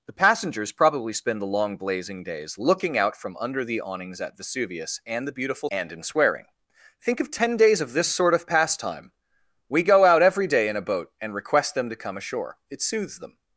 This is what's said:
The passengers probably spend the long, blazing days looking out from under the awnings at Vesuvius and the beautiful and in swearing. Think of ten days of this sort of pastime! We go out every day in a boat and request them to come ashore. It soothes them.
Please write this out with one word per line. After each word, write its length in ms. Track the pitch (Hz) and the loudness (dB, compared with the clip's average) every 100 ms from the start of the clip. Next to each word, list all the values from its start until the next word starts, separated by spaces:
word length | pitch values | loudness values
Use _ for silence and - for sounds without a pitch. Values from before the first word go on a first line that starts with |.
| - | -20
The 60 | |
passengers 580 | - 190 220 185 110 104 | 2 4 4 -2 -4 -8
probably 420 | - 156 147 113 | 2 2 2 -6
spend 280 | 107 - 107 | -4 -4 -4
the 120 | 98 | -2
long, 240 | 101 104 95 | 0 0 -2
blazing 460 | 95 92 90 95 | -2 -4 -4 -10
days 340 | 87 80 78 - | -10 -10 -10 -2
looking 400 | 131 185 180 123 | 0 2 0 0
out 180 | 101 | 0
from 220 | - 98 90 | -2 -12 -8
under 260 | 120 135 | -6 -6
the 180 | 120 113 | -4 -4
awnings 380 | 95 92 90 90 | -6 -8 -10 -10
at 160 | 92 | -10
Vesuvius 640 | - - 131 107 85 80 - | -10 -10 -6 -6 -6 -8 -10
and 220 | - 117 139 | -8 -6 -6
the 40 | |
beautiful 380 | 127 131 131 147 | -6 -6 -4 -4
and 220 | 98 85 | -4 -6
in 100 | 82 | -10
swearing. 440 | - 156 131 76 _ _ _ _ _ _ | -4 2 2 2 _ _ _ _ _ _
Think 200 | - 240 | -2 -2
of 100 | 285 | -4
ten 240 | - 233 | 0 0
days 240 | 233 220 196 | 6 6 4
of 140 | 135 | 0
this 160 | 131 175 | -2 -2
sort 200 | - 180 | 2 4
of 140 | 170 - | 2 2
pastime! 680 | 165 160 - 101 78 - _ _ _ _ _ _ | 2 2 -2 -6 -8 -14 _ _ _ _ _ _
We 120 | 151 | 0
go 220 | 180 196 | 6 8
out 200 | 185 165 | 8 8
every 240 | 185 190 185 | 6 4 2
day 200 | 135 107 | 2 2
in 100 | 104 | -2
a 40 | |
boat 300 | 92 95 82 _ | -2 -4 -4 _
and 120 | 107 | -8
request 400 | 101 - 147 - | -8 0 0 2
them 160 | 135 120 | -4 -6
to 60 | |
come 220 | 113 110 98 | -8 -10 -10
ashore. 400 | - 123 87 - _ | -8 -6 -8 -12 _
It 120 | - | -10
soothes 380 | - 226 196 - | -6 -4 -6 -10
them. 200 | - _ _ | -18 _ _